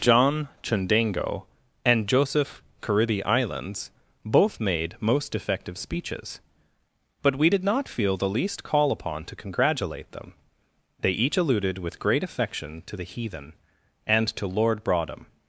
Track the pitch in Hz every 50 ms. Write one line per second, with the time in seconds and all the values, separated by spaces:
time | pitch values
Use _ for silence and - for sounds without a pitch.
0 | - 120 117 120 131 139 147 156 147 - _ _ - - - 98 92 92 107 113
1 | 113 110 92 85 - 73 80 90 - _ _ _ _ _ _ _ _ 123 120 113
2 | 107 101 127 131 143 - - 151 139 - - - _ _ _ _ - - 104 104
3 | 117 110 110 98 92 - 110 131 127 92 76 65 64 92 104 - - - _ _
4 | _ _ _ _ _ 110 117 151 196 214 - - 113 98 87 80 80 85 - -
5 | 107 107 123 143 - - - 98 - - 98 - - - 90 - - _ 165 175
6 | - - - - - - - - _ _ _ _ _ _ _ _ _ _ _ _
7 | _ _ _ _ - 143 135 135 151 170 202 185 185 196 220 277 277 - - -
8 | 104 98 95 90 98 98 98 117 165 202 - - - - - 147 151 143 113 -
9 | - 82 78 78 76 - 98 - - 101 87 - 127 147 156 - 101 82 76 71
10 | 78 _ - - - - - _ _ _ _ _ _ _ _ _ _ _ _ _
11 | - 95 90 - 117 147 - 185 175 151 120 104 95 95 92 98 90 85 - -
12 | - 101 113 147 208 - - - 113 - - - - 73 78 82 - - - 95
13 | 87 - - 123 117 107 90 76 71 71 - _ _ _ _ _ _ _ _ _
14 | _ - 110 110 113 110 - - 104 92 92 107 113 113 110 104 - 101 90 85
15 | 82 78 69 - - _ _ _ _